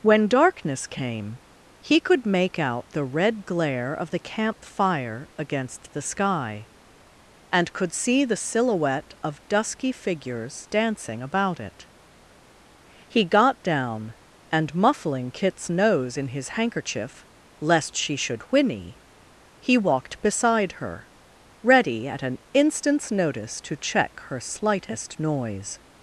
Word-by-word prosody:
When 215 0 +7
darkness 250 - +3
came 115 -2 -7 0.4
he 310 +2 +6
could 355 -7 +3
make 185 -3 +1
out 120 -6 -2
the 150 -3 -2
red 195 - 0
glare 145 -7 -1
of 165 0 -6
the 175 - -2
camp 220 +3 -4
fire 145 - -2
against 140 -5 -6
the 145 - -6
sky, 135 - -2 0.8
and 175 -2 +3
could 185 -3 -2
see 250 +9 +3
the 220 -7 0
silhouette 175 - 0
of 150 -1 -7
dusky 220 +5 0
figures 135 - -7
dancing 210 - -1
about 185 +6 -1
it - - -14 1.2
He 225 -3 +4
got 210 +9 +5
down, 115 -9 -2 0.4
and 155 -2 +1
muffling 160 - +1
Kit's 190 +1 -2
nose 170 - +2
in 135 -1 -4
his 135 0 -7
handkerchief, 230 +1 -4 0.3
lest 160 -1 +2
she 150 - 0
should 120 -3 -3
whinny, 275 -1 +1 0.6
he 250 -1 +4
walked 135 - 0
beside 215 -3 +2
her, - - -10 0.5
ready 225 - +6
at 140 0 -7
an 130 -1 -4 0.2
instant's 290 -1 +3
notice 145 - -2
to - - -6
check - - -1
her 130 - -7
slightest 195 - -3
noise. 120 -11 -4
170 Hz, 130 wpm, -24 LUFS, 130-215 Hz, 1.2 s, When